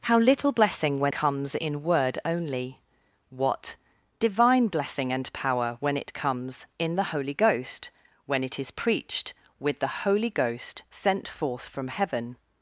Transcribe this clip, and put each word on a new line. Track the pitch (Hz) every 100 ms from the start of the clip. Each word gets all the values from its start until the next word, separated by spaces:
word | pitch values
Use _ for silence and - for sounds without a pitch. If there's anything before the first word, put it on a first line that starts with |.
How | - 233
little | 226 277 285
blessing | 233 208 - 151 139
when | 139
comes | - 147 139 139 -
"in | 156 147
word" | 156 165 131 -
only; | - 170 165 127 127 131 _ _ _ _ _
what | 131 135 - - - _ _ _ _
Divine | 226 196 240 254 226
blessing | 156 139 - 131
and | 127 131
power | - 135 127 120 120
when | 143 143
it | -
comes | - 143 127 127 - - -
"in | 165
the | 175 -
Holy | 151 135
Ghost," | 143 220 123 127 - - _ _ _
when | - 135
it | 131 -
is | 135
preached | - 233 214 - - - - _ _
"with | 143 131
the | 135 - 202
Holy | 208 226
Ghost | 185 123 120 - - _
sent | - 202 190 -
forth | - 147 123 -
from | - 131
heaven." | - 196 120 120 123 _ _